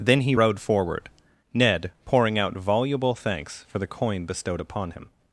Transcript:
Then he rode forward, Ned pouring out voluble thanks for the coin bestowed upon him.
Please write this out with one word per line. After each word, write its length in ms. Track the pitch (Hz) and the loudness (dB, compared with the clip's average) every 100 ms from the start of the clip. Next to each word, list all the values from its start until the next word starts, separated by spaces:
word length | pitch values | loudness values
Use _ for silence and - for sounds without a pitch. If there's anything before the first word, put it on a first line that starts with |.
Then 200 | 104 139 | 4 4
he 140 | 135 | 4
rode 300 | 123 113 101 | 4 4 2
forward, 480 | - 104 87 78 - _ _ _ _ | 0 0 0 -4 -8 _ _ _ _
Ned 360 | 120 123 87 85 _ | 2 2 2 -4 _
pouring 340 | - 131 110 107 | 0 2 4 2
out 160 | 95 | 0
voluble 600 | 98 95 107 135 139 127 | -2 0 2 0 0 -2
thanks 500 | 117 113 87 73 - - | -2 -4 -4 -8 -16 -8
for 120 | 101 | -6
the 80 | 95 | -6
coin 400 | - 117 95 85 | -4 -2 -2 -4
bestowed 340 | 92 - 87 | -6 -4 -6
upon 300 | 76 107 90 | -6 -6 -8
him. 220 | - - _ _ | -10 -18 _ _